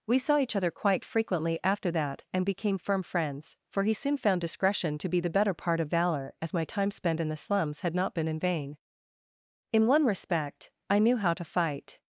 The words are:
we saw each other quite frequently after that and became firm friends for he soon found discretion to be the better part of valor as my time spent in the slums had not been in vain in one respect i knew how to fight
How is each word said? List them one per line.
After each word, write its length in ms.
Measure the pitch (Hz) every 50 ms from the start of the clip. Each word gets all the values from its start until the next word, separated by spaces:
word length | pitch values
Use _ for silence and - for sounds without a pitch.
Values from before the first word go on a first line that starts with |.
| _
we 120 | - 240 262
saw 180 | - - 294
each 180 | 294 269 - -
other 160 | 202 185 175
quite 360 | - - - 202 196 - -
frequently 540 | - - 226 220 - 190 156 160 170 165 - -
after 280 | 190 202 - - 180
that 320 | 165 165 147 139 139 - _ _ -
and 120 | 185 180
became 320 | 190 196 - - 208 196
firm 260 | 180 - - 196 190 185
friends 540 | - - 175 160 147 139 139 - - - _ _ _
for 140 | - 196 196
he 100 | 208 220
soon 240 | - - 277 294
found 240 | 269 - 214 190 180
discretion 580 | - 156 - _ - 190 202 - - 156 151
to 120 | 151 - 160
be 100 | 165 180
the 100 | 156 170
better 240 | 160 190 214 214 180
part 280 | - - 180 165 160
of 80 | 160 147
valor 460 | 175 170 175 180 165 143 135 - - _
as 120 | 170 156 -
my 120 | 165 165
time 260 | - - 208 196 202
spent 280 | - - - 175 165 160
in 100 | 160 156
the 80 | 156
slums 440 | 156 - - 202 202 165 147 151 -
had 140 | - 170 160
not 180 | 180 185 196 _
been 140 | 170 160
in 120 | 160 156 156
vain 380 | - 180 180 160 143 139 147 _ _ _ _ _ _ _ _ _ _ _ _ _ _ _ _ _ _ _ -
in 120 | 220 220
one 200 | 226 269 311 311
respect 680 | 240 196 - - _ 180 160 147 143 - _ - - _ _ _ _
i 80 | 202 208
knew 180 | 214 233 247
how 160 | 226 202 180
to 100 | 165 -
fight 560 | 170 - - 190 170 160 143 143 _ - - _ _ _ _